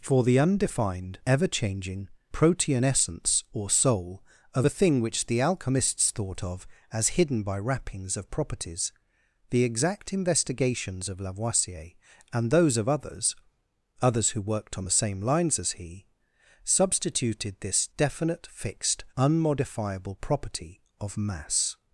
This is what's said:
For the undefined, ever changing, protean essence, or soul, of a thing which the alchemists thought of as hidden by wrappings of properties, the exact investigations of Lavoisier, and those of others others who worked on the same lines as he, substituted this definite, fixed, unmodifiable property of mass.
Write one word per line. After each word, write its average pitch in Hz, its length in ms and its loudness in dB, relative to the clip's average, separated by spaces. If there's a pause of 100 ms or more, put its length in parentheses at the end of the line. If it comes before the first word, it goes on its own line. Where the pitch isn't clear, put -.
For 131 220 4
the 123 160 6
undefined, 113 880 0
ever 135 200 4
changing, 95 600 -4 (220)
protean 151 520 4
essence, - 600 0 (100)
or 101 160 -4
soul, 95 540 2 (300)
of 127 140 4
a 147 60 4
thing 156 300 4
which - 260 -2
the 120 140 2
alchemists 135 720 0
thought 95 300 -6
of 90 240 -8 (260)
as 110 260 0
hidden 139 240 2
by 98 160 -4
wrappings 98 580 -6
of 101 140 -10
properties, - 640 -6 (580)
the 123 140 4
exact 127 480 -2
investigations 127 960 -2
of 92 120 -10
Lavoisier, 95 720 -4 (400)
and 117 180 0
those 151 260 6
of 107 120 0
others 131 460 -2 (680)
others 117 300 4
who 113 100 -4
worked 104 380 -4
on 92 80 -6
the 90 80 -4
same 98 300 0
lines 151 360 0
as - 160 -4
he, 87 320 -14 (600)
substituted 123 960 0
this - 260 -2
definite, - 580 -2
fixed, - 600 -6 (100)
unmodifiable 131 1040 0
property 98 640 -6 (180)
of 101 180 -8
mass. 101 600 -4 (180)